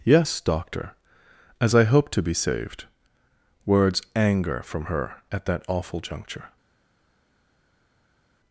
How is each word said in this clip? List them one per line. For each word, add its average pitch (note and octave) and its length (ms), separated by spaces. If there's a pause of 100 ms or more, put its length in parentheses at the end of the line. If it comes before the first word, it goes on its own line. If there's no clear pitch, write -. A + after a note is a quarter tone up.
Yes, D3+ 380
doctor, E2 540 (640)
as A2+ 160
I A#2 80
hope C#3+ 280
to G2 120
be E2 100
saved, A1+ 520 (800)
words G2 340 (140)
anger F#2+ 480
from D#2+ 220
her D2+ 380 (120)
at G2 140
that F2 200
awful F2+ 320
juncture." - 520 (2000)